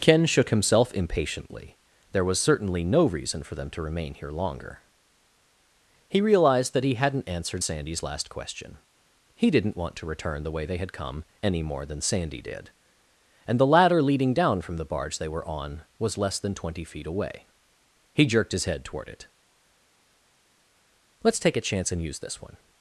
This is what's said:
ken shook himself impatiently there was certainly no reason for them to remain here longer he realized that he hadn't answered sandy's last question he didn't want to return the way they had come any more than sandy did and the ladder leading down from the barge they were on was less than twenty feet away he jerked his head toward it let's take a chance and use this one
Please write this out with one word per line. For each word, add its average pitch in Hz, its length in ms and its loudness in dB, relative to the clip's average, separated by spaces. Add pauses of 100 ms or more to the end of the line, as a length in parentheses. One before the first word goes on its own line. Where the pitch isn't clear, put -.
ken 160 240 8
shook 139 240 4
himself 110 440 4
impatiently - 840 -4 (340)
there 92 140 2
was 92 160 2
certainly 95 420 2
no 135 220 4
reason 82 380 -4
for - 120 -10
them 69 140 -8
to 82 140 -6
remain 78 320 -6
here 71 160 -10
longer 78 500 -6 (1300)
he 196 100 2
realized 165 540 4
that 127 100 2
he 135 120 2
hadn't 135 340 0
answered 87 360 -4
sandy's 80 420 -4
last 73 260 -6
question - 500 -12 (560)
he 233 160 2
didn't 107 260 2
want 85 200 -6
to - 100 -10
return 78 380 -4
the 78 80 -4
way 76 140 -4
they 90 100 -4
had 87 160 -6
come 73 320 -8 (180)
any 90 200 0
more 71 240 -6
than 76 160 -8
sandy 85 400 -4
did - 300 -12 (760)
and 117 100 0
the 135 140 6
ladder 170 300 6
leading 135 320 2
down 131 280 2
from 85 140 -6
the 80 100 -4
barge 73 320 -6
they 80 100 -6
were 80 180 -6
on 73 380 -8 (140)
was 110 200 -2
less 98 220 -2
than 101 140 -4
twenty 85 300 -8
feet 76 220 -12
away 85 400 -6 (680)
he 151 140 6
jerked 113 260 2
his 95 140 -2
head 73 180 -4
toward - 240 -10
it - 200 -18 (2000)
let's 226 160 4
take 165 160 2
a 117 120 -2
chance 92 240 -2
and 87 100 -2
use 76 160 -6
this - 240 -12
one - 140 -18 (240)